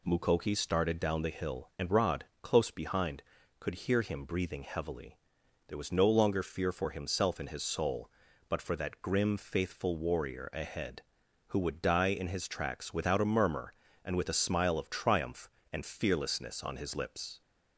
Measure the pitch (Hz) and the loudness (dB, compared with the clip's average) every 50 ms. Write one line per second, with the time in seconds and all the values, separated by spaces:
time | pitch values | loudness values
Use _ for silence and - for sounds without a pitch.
0 | _ 87 87 85 - - 85 87 - 107 104 - - - - 82 82 82 82 82 | _ 2 0 2 4 2 2 2 2 0 -2 -2 -2 0 0 2 2 0 0 0
1 | 87 80 80 80 80 80 - - 85 76 65 64 65 _ _ - 92 85 98 110 | 0 0 0 0 -2 -2 -4 -4 -6 -6 -6 -6 -10 _ _ -6 -2 2 4 4
2 | 117 92 76 69 - _ _ _ - - - 120 110 - - - 80 - - 95 | 4 4 0 -2 -6 _ _ _ -4 6 6 6 6 6 -6 -6 -6 -2 0 0
3 | 90 80 69 - _ _ - - _ _ _ _ - - 87 - - - 123 120 | 0 0 -4 -8 _ _ -20 -20 _ _ _ _ -6 -6 -6 -6 -2 0 0 0
4 | 107 - 85 71 69 - 80 90 90 85 76 71 71 - - 87 76 76 67 60 | 0 -2 -6 -8 -6 -4 -2 -2 -2 -2 -4 -10 -8 -6 -6 -6 -4 -4 -8 -10
5 | 60 62 - _ _ _ _ _ _ _ _ _ _ - 82 73 71 - 90 90 | -12 -16 -18 _ _ _ _ _ _ _ _ _ _ -10 -8 -8 -6 0 4 6
6 | 95 107 110 110 107 104 98 98 90 - - - 92 92 90 - 92 76 - 80 | 6 8 8 6 6 4 2 0 -4 -4 -4 -2 -2 -2 0 -2 -4 -4 -4 -6
7 | 71 71 - - 101 92 - - - - 78 71 - - - - 80 71 64 60 | -6 -4 0 2 2 0 0 -4 -8 -8 -6 -6 -6 -4 -4 -2 -2 -2 -2 -4
8 | 62 - _ _ _ _ _ _ _ _ 85 85 - - 87 76 73 76 - _ | -8 -12 _ _ _ _ _ _ _ _ -4 -4 0 -4 -2 -2 -2 -6 -6 _
9 | - 92 95 98 104 104 104 98 - - - 98 92 - - - - 92 85 78 | -2 0 2 2 2 2 0 -2 -4 -2 0 0 0 0 -4 -4 -2 -2 -2 0
10 | 80 85 87 82 76 67 64 64 67 73 - 78 76 - - 85 69 60 64 - | 0 2 2 2 0 -2 -6 -10 -10 -8 -6 -6 -6 -6 -6 -6 -8 -8 -10 -14
11 | - _ _ _ _ _ _ _ _ _ - 101 90 82 76 82 - 92 85 87 | -20 _ _ _ _ _ _ _ _ _ -2 2 2 2 -2 2 2 4 4 6
12 | 92 95 98 - 92 87 92 92 - - - - 76 67 60 - - - - 82 | 4 2 2 0 -2 -4 -4 -4 -6 -6 -4 -4 -4 -4 -4 -6 -10 -4 -4 0
13 | 78 90 92 101 107 104 110 113 104 87 76 65 62 - - _ _ _ - _ | 2 4 4 4 4 4 4 4 4 4 2 0 -6 -8 -16 _ _ _ -20 _
14 | _ - 92 90 90 - 80 - - - 92 87 90 90 82 76 69 - - - | _ -2 0 0 0 0 0 0 0 2 2 2 4 4 2 0 -2 -4 -8 0
15 | - 120 107 85 67 62 - - - - _ _ _ _ - 78 - - - - | 4 4 4 4 2 -2 -8 -14 -18 -20 _ _ _ _ -8 -6 -6 -8 -6 0
16 | - 101 90 76 69 65 - - 60 57 - - - - 67 - 73 71 - 73 | 2 2 2 2 2 -2 -4 -4 -6 -8 -10 -8 -8 -8 -6 -6 -8 -6 -4 -4
17 | 65 - _ - - - - - _ _ _ _ _ _ _ | -6 -6 _ -12 -12 -12 -12 -18 _ _ _ _ _ _ _